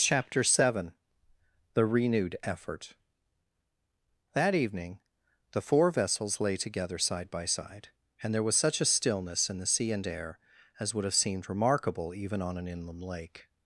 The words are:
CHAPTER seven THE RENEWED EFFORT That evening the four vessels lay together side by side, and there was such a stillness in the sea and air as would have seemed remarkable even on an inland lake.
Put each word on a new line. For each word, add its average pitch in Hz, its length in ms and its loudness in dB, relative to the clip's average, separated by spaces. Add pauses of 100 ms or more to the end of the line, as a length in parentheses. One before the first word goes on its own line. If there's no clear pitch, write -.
CHAPTER 131 400 2
seven 113 520 4 (800)
THE 113 100 6
RENEWED 113 560 2
EFFORT - 540 -8 (1400)
That 185 220 2
evening 101 440 -2 (520)
the 104 100 0
four 165 300 4
vessels 104 500 0
lay 101 160 0
together 92 400 -4
side 90 320 -2
by 87 160 -6
side, 90 440 -4 (340)
and 110 100 -2
there 110 80 2
was 110 140 2
such - 260 2
a - 40 2
stillness 92 640 0
in 95 120 -6
the 92 80 -4
sea 113 240 0
and 101 160 -2
air 82 320 -6 (400)
as 107 160 -4
would 104 80 0
have 98 100 -2
seemed 95 340 0
remarkable 95 680 0
even 101 260 -4
on 90 160 -4
an 90 100 -6
inland 85 360 -10
lake. 87 480 -12 (140)